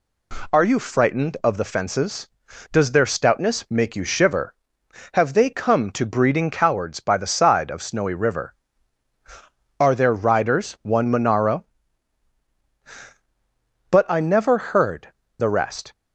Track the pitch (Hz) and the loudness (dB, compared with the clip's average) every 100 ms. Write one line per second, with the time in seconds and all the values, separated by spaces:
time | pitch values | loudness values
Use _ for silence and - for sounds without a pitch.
0 | _ _ _ - - 156 190 254 - - | _ _ _ -12 0 2 2 0 -2 0
1 | 120 120 147 143 117 101 98 101 95 - | 2 0 -6 -2 -2 -2 -4 -4 -4 -4
2 | 180 - - _ _ - - 160 139 143 | -4 -8 -16 _ _ -20 -2 0 2 2
3 | 127 - 127 113 190 226 - 113 113 104 | 2 2 2 2 -2 -4 -4 -2 -2 -4
4 | 90 - - 90 65 _ _ _ _ - | -6 0 0 0 -6 _ _ _ _ -20
5 | - - 151 165 254 - - 208 104 - | -4 -2 2 2 0 0 0 0 0 -4
6 | 117 123 127 147 165 - 170 110 85 - | -4 2 2 2 -4 0 0 0 -6 -6
7 | - 101 95 - 170 98 73 73 - 113 | -2 -2 -2 2 2 2 -2 -10 -8 -6
8 | 98 87 113 85 64 _ _ _ _ _ | -4 -2 -4 -4 -10 _ _ _ _ _
9 | _ _ _ - _ _ _ _ 143 127 | _ _ _ -20 _ _ _ _ 0 4
10 | 127 110 110 113 107 143 208 - 104 113 | 2 2 2 2 2 -2 -4 -12 -2 0
11 | 120 120 117 107 107 143 _ _ _ _ | 0 0 2 2 0 -2 _ _ _ _
12 | _ _ _ _ _ _ _ _ - - | _ _ _ _ _ _ _ _ -20 -20
13 | - _ _ _ _ _ _ _ _ 185 | -20 _ _ _ _ _ _ _ _ 2
14 | - 165 160 208 220 240 - - 127 80 | 4 -2 2 0 2 0 0 0 0 -4
15 | - _ _ - 113 101 71 - - _ | -16 _ _ -2 0 0 -2 -8 -18 _
16 | _ | _